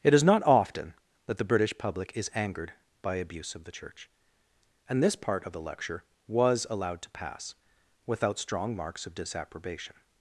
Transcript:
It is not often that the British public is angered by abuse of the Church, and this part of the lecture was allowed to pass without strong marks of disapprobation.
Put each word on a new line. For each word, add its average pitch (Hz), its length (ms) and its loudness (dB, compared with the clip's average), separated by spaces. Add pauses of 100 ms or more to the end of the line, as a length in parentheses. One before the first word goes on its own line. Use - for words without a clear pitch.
It 147 120 8
is 143 80 8
not 202 240 8
often 95 480 4 (320)
that 110 100 -4
the - 60 -4
British 107 340 2
public 92 380 -6
is 110 180 -6
angered 95 400 -6 (300)
by 92 120 -2
abuse 85 380 -8
of 82 120 -16
the - 60 -16
Church, - 400 -16 (800)
and 131 160 2
this 202 140 2
part 95 280 -4
of 85 100 -12
the 82 80 -8
lecture 80 440 -8 (220)
was 120 420 2
allowed 92 320 -4
to - 100 -18
pass - 440 -12 (500)
without 107 340 0
strong 104 380 -4
marks 82 300 -8
of 85 80 -14
disapprobation. 85 800 -10 (260)